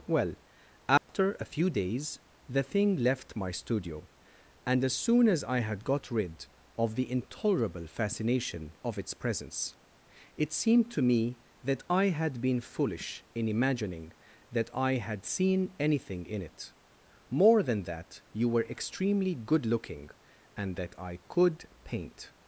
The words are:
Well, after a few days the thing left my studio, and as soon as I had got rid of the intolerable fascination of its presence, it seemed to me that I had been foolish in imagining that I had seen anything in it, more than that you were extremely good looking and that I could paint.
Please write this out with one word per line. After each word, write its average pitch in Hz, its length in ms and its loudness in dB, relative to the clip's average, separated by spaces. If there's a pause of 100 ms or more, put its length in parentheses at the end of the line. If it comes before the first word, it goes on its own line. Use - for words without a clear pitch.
Well, 113 280 2 (540)
after 190 500 2
a - 60 -6
few 170 240 -2
days 117 500 -4 (280)
the 131 160 -2
thing 202 340 2
left 131 380 0
my 98 160 -2
studio, 90 560 -4 (580)
and 127 180 2
as 127 120 0
soon 240 320 4
as 170 160 2
I 123 160 0
had 107 240 -2
got 139 260 0
rid 95 380 -2 (300)
of 113 180 0
the 123 140 -2
intolerable 120 760 -2
fascination 107 960 -2
of 113 140 -4
its - 160 -6
presence, - 640 -6 (600)
it 151 180 -2
seemed 233 380 4
to 147 100 0
me 120 380 4 (240)
that 135 260 -2
I 185 160 4
had 156 360 0
been 127 200 2
foolish - 640 -4 (100)
in 117 120 0
imagining 107 680 0 (380)
that 117 220 0
I 131 200 0
had 107 320 -4
seen 190 540 0
anything 139 460 0
in 104 160 -4
it, - 320 -12 (560)
more 208 320 6
than 117 220 0
that 87 380 -10 (100)
you 117 180 2
were 117 140 2
extremely 190 720 -2
good 131 300 0
looking 87 440 -2 (460)
and 98 220 -2
that 90 200 -6
I 90 200 -8 (120)
could 175 360 2 (180)
paint. - 480 -8 (160)